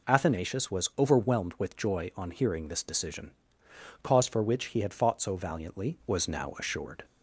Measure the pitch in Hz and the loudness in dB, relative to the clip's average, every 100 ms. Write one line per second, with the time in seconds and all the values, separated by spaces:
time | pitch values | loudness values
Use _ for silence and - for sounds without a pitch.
0 | - 135 170 98 90 135 - 95 - - | 6 4 6 2 -2 -4 -2 -2 -2 0
1 | 139 135 107 120 87 - 95 - 107 92 | 6 6 6 2 0 -4 -6 -2 -2 0
2 | 82 - 90 - 120 80 78 85 - - | -4 -6 -8 -2 0 0 -4 -8 -4 -6
3 | 80 - - _ _ _ _ - - - | -6 -8 -14 _ _ _ _ -20 -20 -14
4 | - 127 123 113 107 117 - - 98 - | 4 4 6 0 2 0 0 -2 -2 2
5 | 117 - - 92 90 80 80 - 113 170 | 0 0 -6 -4 -4 -6 -8 -6 -6 -6
6 | - 90 85 73 69 - - - 67 - | -2 -2 0 -4 -6 -8 -8 -6 -8 -12
7 | - _ | -18 _